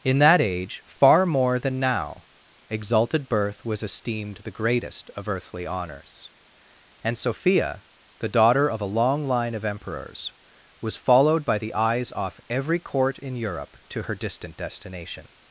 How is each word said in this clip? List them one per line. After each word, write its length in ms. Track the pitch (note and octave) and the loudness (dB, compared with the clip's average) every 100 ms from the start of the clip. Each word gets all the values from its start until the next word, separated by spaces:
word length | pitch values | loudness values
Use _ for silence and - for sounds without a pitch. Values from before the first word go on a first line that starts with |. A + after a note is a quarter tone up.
In 160 | C3 C3+ | 2 4
that 220 | D3 F3 | 6 6
age, 400 | A2 F2+ F#2+ - | 2 0 -4 -10
far 400 | - - C3+ E3 | -16 4 6 6
more 340 | F#3 D3 B2+ B2 | 4 2 2 2
than 200 | C3+ C3 | -2 -2
now, 460 | C3 A2 D2 - - - - - - | 0 -2 -4 -10 -18 -20 -20 -20 -8
exalted 600 | A2 G#2 A#2 A#2+ D#3 C3+ | -6 2 2 4 0 0
birth 340 | A2 G2+ - | 0 0 -4
was 200 | A#2 G#2+ | -4 -2
esteemed 540 | G#2+ - - A2 G#2 G2 | 0 -2 -4 -6 -6 -8
the 140 | - | -12
greatest 600 | - A2 B2 D#2+ - - | -2 0 0 -2 -12 -12
of 120 | - G2+ | -8 -4
earthly 400 | F#2+ - F2+ E2+ | -4 -6 -8 -6
honors; 640 | F#2 F2 C#2+ - - - - - - - - - - | -4 -6 -10 -14 -16 -16 -20 -20 -20 -20 -20 -20 -6
and 140 | A2+ A#2 | -4 0
Sophia, 680 | B2 A2 - F#3+ D#2 D#2+ - - - - | -2 0 2 2 0 -6 -16 -20 -20 -8
the 100 | A2 | 0
daughter 400 | A2 A2+ C3 C#3+ | 4 6 6 2
of 120 | G#2+ | 0
a 40 | |
long 420 | G2+ G#2+ B2 D3 C#3+ | -2 2 2 0 0
line 260 | B2 A#2+ | -2 -2
of 100 | A2 | -4
emperors, 680 | G#2 G#2 - D2 - - - - - - - - | -4 -6 -8 -8 -8 -10 -12 -12 -20 -20 -20 -8
was 160 | A2+ - | -6 -2
followed 480 | - B2 D3 D#3+ | 6 6 6 2
by 140 | D3 G#2+ | 0 -2
the 140 | G#2+ | -2
eyes 380 | - A2+ A#2+ B2 | 0 0 0 -2
off 280 | - F#2+ - - | -4 -6 -8 -6
every 300 | B2 C#3 E3+ | -4 -2 -4
court 400 | - C#3 C3 - | -2 0 0 -2
in 160 | C3+ | -8
Europe 420 | B2+ G#2+ E2 C#2+ - - | -4 -4 -4 -8 -14 -10
to 140 | A2+ | -8
her 120 | G2+ | -6
distant 420 | G2+ G#2 - E2+ D#2+ | -6 -4 -6 -8 -8
destination. 680 | E2+ - G2 F#2 E2 - D#2+ - - | -8 -8 -10 -10 -10 -14 -16 -20 -20